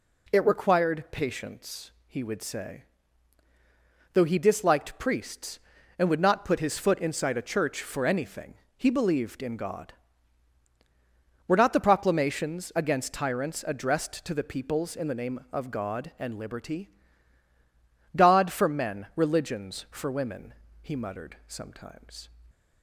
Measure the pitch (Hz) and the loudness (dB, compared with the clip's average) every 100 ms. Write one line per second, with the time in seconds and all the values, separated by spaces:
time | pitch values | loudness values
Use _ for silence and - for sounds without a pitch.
0 | _ _ _ 202 185 196 - 175 165 160 | _ _ _ 4 4 2 4 4 4 -2
1 | - - 135 - 104 104 - - - _ | -8 -4 -4 -4 -12 -14 -14 -14 -16 _
2 | _ 143 113 107 - 113 95 - _ _ | _ -8 -6 -6 -8 -8 -10 -14 _ _
3 | _ _ _ _ _ _ _ _ _ _ | _ _ _ _ _ _ _ _ _ _
4 | _ 190 165 175 202 208 175 147 - - | _ 4 4 6 4 4 4 2 0 -4
5 | 262 170 - - - - _ _ _ - | -2 -2 -4 -14 -14 -16 _ _ _ -2
6 | 180 156 190 208 - 170 156 - 202 185 | 2 4 4 2 0 0 0 0 2 2
7 | 165 151 147 120 - 202 147 - - 143 | 0 -2 -2 -2 -2 -2 -2 -4 -8 -2
8 | 131 190 110 - - - _ _ 247 254 | 0 0 -2 -12 -16 -20 _ _ 0 2
9 | 208 147 110 - 127 113 98 92 - - | 2 2 0 -6 -8 -6 -6 -8 -14 -20
10 | _ _ _ _ _ _ _ _ _ _ | _ _ _ _ _ _ _ _ _ _
11 | _ _ _ _ - 185 240 254 202 190 | _ _ _ _ 2 4 6 4 6 4
12 | 196 165 143 - 151 170 - 170 151 135 | 4 2 0 -2 -6 -6 -4 -2 0 0
13 | - - 139 123 147 - - 135 127 151 | -2 -4 -2 -2 -4 -6 -6 -4 0 0
14 | - - - 147 - 139 - 151 170 - | -2 -12 -6 -4 -4 -6 -2 -2 -2 -6
15 | 156 120 123 127 - 139 127 113 104 113 | -4 -4 -4 -6 -6 -6 -4 -4 -2 -4
16 | 156 - 131 107 110 120 - 160 202 _ | -8 -10 -8 -8 -8 -8 -8 -10 -10 _
17 | _ _ _ _ _ _ _ _ _ _ | _ _ _ _ _ _ _ _ _ _
18 | _ 160 180 185 185 - 180 147 117 101 | _ 6 8 8 4 2 0 2 -4 -4
19 | 101 - 156 160 135 113 95 - - - | -8 0 2 2 0 -8 -8 -14 -16 -8
20 | 143 131 127 92 120 - - - - 143 | -6 -4 -6 -8 -14 -20 -20 -20 -8 -6
21 | 107 92 80 - _ - 104 - - - | -6 -8 -14 -18 _ -14 -14 -16 -18 -18
22 | - - - - - _ _ _ | -20 -20 -20 -20 -20 _ _ _